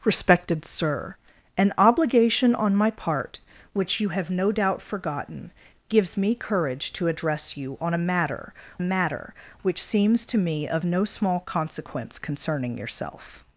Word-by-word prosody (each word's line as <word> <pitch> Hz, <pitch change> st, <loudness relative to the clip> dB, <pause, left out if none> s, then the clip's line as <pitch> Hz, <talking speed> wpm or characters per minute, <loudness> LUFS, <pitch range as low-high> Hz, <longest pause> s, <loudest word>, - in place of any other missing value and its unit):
"Respected 180 Hz, -6 st, +4 dB
Sir, 155 Hz, -5 st, -3 dB, 0.4 s
"An 195 Hz, +2 st, +4 dB
obligation 240 Hz, -2 st, +6 dB
on 210 Hz, -4 st, +1 dB
my 210 Hz, +2 st, +4 dB
part 225 Hz, -, -4 dB, 0.3 s
which 195 Hz, 0 st, 0 dB
you 210 Hz, -2 st, 0 dB
have 185 Hz, 0 st, -3 dB
no 185 Hz, +3 st, +1 dB
doubt 195 Hz, -3 st, 0 dB
forgotten 175 Hz, -3 st, -7 dB, 0.4 s
gives 215 Hz, -5 st, +3 dB
me 200 Hz, +3 st, +2 dB
courage 165 Hz, -, -2 dB
to 175 Hz, -, -2 dB
address 155 Hz, -2 st, -2 dB
you 135 Hz, -1 st, -8 dB
on 170 Hz, +1 st, -2 dB
a -, -, +1 dB
matter 170 Hz, -4 st, -1 dB, 0.3 s
matter 180 Hz, -4 st, -2 dB, 0.3 s
which 185 Hz, -2 st, +1 dB
seems 220 Hz, +2 st, +3 dB
to 235 Hz, -, +1 dB
me 155 Hz, -6 st, -1 dB
of 165 Hz, +2 st, -2 dB
no 180 Hz, +3 st, +1 dB
small 195 Hz, -4 st, 0 dB
consequence 155 Hz, -3 st, -5 dB
concerning 145 Hz, -5 st, -4 dB
yourself. 75 Hz, -10 st, -7 dB
180 Hz, 145 wpm, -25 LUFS, 160-210 Hz, 0.4 s, obligation